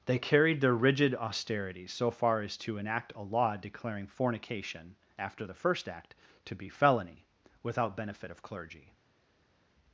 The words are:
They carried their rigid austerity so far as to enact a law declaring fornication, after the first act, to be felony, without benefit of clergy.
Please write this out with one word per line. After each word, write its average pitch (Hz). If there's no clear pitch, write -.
They 127
carried 147
their 127
rigid 135
austerity 101
so 120
far 113
as 104
to 107
enact 110
a 110
law 107
declaring 101
fornication, 101
after 98
the 90
first -
act, 85
to -
be 92
felony, 107
without 113
benefit 104
of 87
clergy. 85